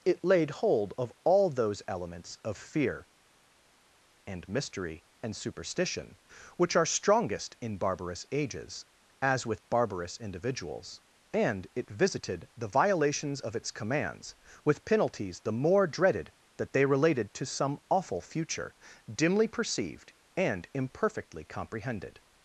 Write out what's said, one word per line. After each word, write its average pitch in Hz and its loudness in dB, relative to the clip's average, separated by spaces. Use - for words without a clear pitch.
It 180 4
laid 170 6
hold 135 2
of 123 -4
all 185 6
those 113 0
elements 87 -8
of 110 -4
fear, 101 -2
and 92 -10
mystery, 92 -6
and 107 -6
superstition, 92 -6
which 175 2
are 165 6
strongest 170 2
in 110 -6
barbarous 90 -2
ages, 127 -6
as 131 2
with 110 -4
barbarous 101 0
individuals, 92 -8
and 123 0
it 123 -4
visited 104 -2
the 113 -8
violations 147 2
of 107 -6
its - -6
commands 104 -4
with - 2
penalties 127 0
the 110 -2
more 175 4
dreaded 143 0
that - -4
they 139 6
related 135 4
to - -6
some 139 -2
awful 165 0
future, - -6
dimly 190 4
perceived - -6
and 117 -2
imperfectly 131 -4
comprehended. 107 -8